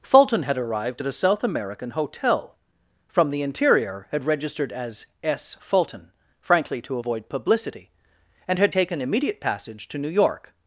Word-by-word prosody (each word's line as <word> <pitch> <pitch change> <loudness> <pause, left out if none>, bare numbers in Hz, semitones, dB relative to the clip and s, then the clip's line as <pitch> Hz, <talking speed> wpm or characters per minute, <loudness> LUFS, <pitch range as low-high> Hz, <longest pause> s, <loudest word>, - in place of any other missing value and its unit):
Fulton 265 -3 +6
had 140 -2 -2
arrived 120 +2 -4
at 140 - -4
a 135 - -2
South 195 - +3
American 120 - -4
hotel, 155 0 -1 0.5
from 165 -4 +2
the 145 0 -3
interior, 120 - +2
had 150 -2 -2
registered 150 -1 -1
as 120 -3 -3 0.2
S. - - +2
Fulton, - - -1 0.3
frankly 170 -8 +2
to 130 -3 -5
avoid 120 -2 -5
publicity, 220 - 0 0.6
and 185 0 0
had 200 +1 +4
taken 180 -5 0
immediate 260 - -1
passage 105 -3 -3
to 145 - -6
New 145 +1 -4
York. 205 +5 +1
145 Hz, 155 wpm, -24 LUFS, 120-185 Hz, 0.6 s, Fulton